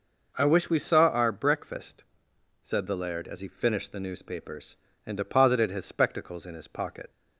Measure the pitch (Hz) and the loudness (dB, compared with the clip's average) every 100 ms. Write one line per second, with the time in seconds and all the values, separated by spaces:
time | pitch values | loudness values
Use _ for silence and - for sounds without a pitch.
0 | _ _ _ - 143 170 - 160 - 160 | _ _ _ 0 4 4 4 -2 4 6
1 | 160 120 117 101 143 147 - - - - | 6 4 0 2 0 0 -4 -10 -10 -20
2 | _ _ _ _ _ _ - 107 92 92 | _ _ _ _ _ _ -4 -4 -2 -4
3 | 90 85 85 90 95 - 120 107 - 101 | -2 -4 -6 -10 -10 -2 0 0 -4 -6
4 | 95 90 - 87 - 76 - - _ _ | -6 -8 -8 -8 -8 -12 -12 -20 _ _
5 | - 101 101 131 131 123 107 98 - - | -8 -6 0 4 4 4 0 -2 -8 0
6 | 127 - - 87 90 82 - - 90 - | 0 0 -8 -10 -10 -12 -12 -6 -6 -8
7 | - _ _ | -16 _ _